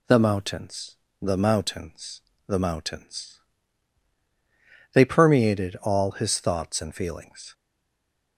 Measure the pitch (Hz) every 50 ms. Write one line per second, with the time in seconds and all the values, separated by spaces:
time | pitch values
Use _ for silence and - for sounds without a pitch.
0 | _ _ 123 120 113 107 104 101 - - - - 92 - - - - - _ _
1 | _ _ _ _ - 98 95 92 98 107 110 104 90 - - 90 80 80 _ -
2 | - - - - _ _ _ _ _ - 104 92 92 87 82 78 - - - -
3 | - _ - - - - - _ _ _ _ _ _ _ _ _ _ _ _ _
4 | _ _ _ _ _ _ _ _ _ _ _ _ _ _ - - - _ _ 131
5 | 131 - - - 165 156 151 127 113 107 101 98 95 90 98 - - 107 101 98
6 | 98 98 - - 113 104 - - - - 87 82 78 _ - - 85 78 - -
7 | 98 85 78 - - - _ - - - - _ _ _ _ _ _ _ _ _
8 | _ _ _ _ _ _ _